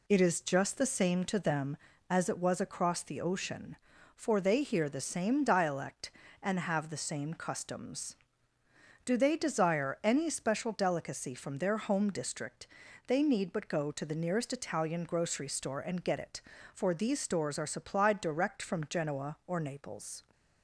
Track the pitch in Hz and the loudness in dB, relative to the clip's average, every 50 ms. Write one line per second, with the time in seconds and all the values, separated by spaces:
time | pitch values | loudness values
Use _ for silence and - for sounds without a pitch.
0 | _ _ 208 185 185 175 165 - - - 185 180 202 - - - 269 262 - - | _ _ 6 6 6 6 4 0 0 4 4 4 4 2 0 0 0 0 2 2
1 | 196 180 175 180 185 - - 202 165 165 147 143 135 139 147 - - - _ _ | 2 2 2 0 0 0 -2 0 2 2 0 0 -2 -4 -6 -8 -12 -20 _ _
2 | _ _ 180 185 175 - 196 180 175 180 185 - 196 - - - 180 175 175 - | _ _ 0 2 2 2 -2 0 2 0 2 2 -2 -6 -2 0 0 0 0 -2
3 | - - 156 120 - 170 190 196 - - - - - - 156 - _ - - - | -6 -8 -8 -4 -2 -2 -2 -2 -4 -6 -8 -8 -10 -14 -14 -16 _ -20 -20 -20
4 | - - _ - - - 220 202 175 190 214 285 285 - - 175 156 143 139 - | -20 -20 _ -6 0 2 2 4 4 4 2 2 2 0 0 0 0 0 -2 -6
5 | - - - 180 180 208 262 302 285 240 190 185 170 151 139 135 139 135 - _ | -6 -6 -4 -2 0 2 2 2 4 4 4 4 4 2 0 -4 -6 -8 -10 _
6 | - - _ - - - - _ - 202 190 175 156 175 165 156 151 156 160 143 | -14 -14 _ -20 -20 -20 -20 _ -2 -2 0 0 0 0 -2 -2 -2 -2 -8 -6
7 | - - 165 143 143 151 165 - - - 131 - - - 123 - - 92 - - | -6 -4 -4 -4 -4 -4 -6 -6 -6 -6 -6 -6 -6 -8 -10 -10 -10 -10 -10 -10
8 | - - - _ _ _ _ _ _ _ _ _ _ _ _ - - - - _ | -10 -10 -14 _ _ _ _ _ _ _ _ _ _ _ _ -20 -20 -20 -20 _
9 | _ - 247 226 262 285 320 320 - 302 - - 190 170 165 151 139 135 - - | _ 0 4 4 4 4 4 2 0 -2 4 4 4 4 4 2 0 -2 -4 0
10 | - 208 240 294 330 320 - - _ 226 214 - - 226 208 - 202 185 180 160 | 2 4 4 4 2 0 -2 0 _ 0 0 0 -2 -4 -2 2 2 2 2 0
11 | - - 139 - - 147 127 - - 151 139 135 175 196 214 214 - - 202 190 | -2 -6 -8 -6 -6 -8 -8 -8 -8 -8 -4 -2 0 0 0 0 0 0 2 2
12 | 208 202 180 - - - - - 117 - _ _ - _ - - - - - - | 2 0 0 -2 -6 -6 -6 -6 -8 -10 _ _ -20 _ -20 -20 -20 -20 -20 -20
13 | _ - 247 277 302 311 254 196 196 180 - 220 - _ - 156 143 147 147 - | _ 0 2 4 4 4 4 4 2 0 -2 -6 -4 _ -2 0 0 -2 -4 -6
14 | 170 147 156 160 165 170 185 226 240 - 262 247 - - - 160 160 156 165 170 | -6 -4 -2 -2 0 0 0 0 0 -2 -6 -8 -6 -2 0 0 0 0 -2 -4
15 | 170 - - 170 170 165 - - 143 135 - - - - 131 139 - 170 180 180 | -4 -2 0 0 0 0 -2 -6 -6 -6 -6 -6 -4 -4 -6 -4 -4 -4 -4 -2
16 | - - 151 - - - - - _ - - - - - _ - 220 185 175 160 | 0 0 0 0 -2 -10 -12 -16 _ -16 -20 -20 -20 -20 _ -2 0 0 2 2
17 | 214 233 285 277 - - 196 165 151 147 143 - 151 - - 170 - - - 196 | 0 0 0 -2 -2 0 0 0 0 0 -2 -2 -4 -4 -6 -8 -8 -2 2 4
18 | 196 214 208 196 - 165 147 156 185 202 - - - - 196 165 151 - - 180 | 4 4 4 2 -2 -2 0 0 0 0 -2 -8 -6 -4 -2 -2 -2 -2 -2 -2
19 | 160 151 143 135 139 147 156 _ _ - 180 170 156 139 139 143 - - - 104 | 0 0 -2 -2 -4 -6 -8 _ _ -4 -2 -2 -2 -4 -8 -10 -12 -12 -12 -12
20 | - - - - _ _ _ _ _ _ _ _ | -10 -12 -12 -14 _ _ _ _ _ _ _ _